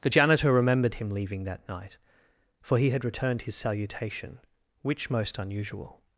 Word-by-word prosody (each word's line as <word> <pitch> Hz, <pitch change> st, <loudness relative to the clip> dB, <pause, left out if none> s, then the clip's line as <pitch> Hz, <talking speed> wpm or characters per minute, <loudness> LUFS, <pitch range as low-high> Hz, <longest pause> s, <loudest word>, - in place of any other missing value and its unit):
The -, -, +2 dB
janitor 155 Hz, -3 st, +7 dB
remembered 125 Hz, -2 st, +4 dB
him 110 Hz, -3 st, -6 dB
leaving 100 Hz, -1 st, -5 dB
that 95 Hz, +1 st, -9 dB
night, 95 Hz, +1 st, -11 dB, 0.7 s
for 125 Hz, -, +2 dB
he 135 Hz, +1 st, +4 dB
had 130 Hz, -1 st, -2 dB
returned 120 Hz, +1 st, -2 dB
his 110 Hz, -, -4 dB
salutation, 105 Hz, 0 st, -4 dB, 0.4 s
which 145 Hz, 0 st, -3 dB
most 110 Hz, -5 st, -1 dB
unusual. 100 Hz, +1 st, -8 dB
110 Hz, 155 wpm, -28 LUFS, 100-125 Hz, 0.7 s, janitor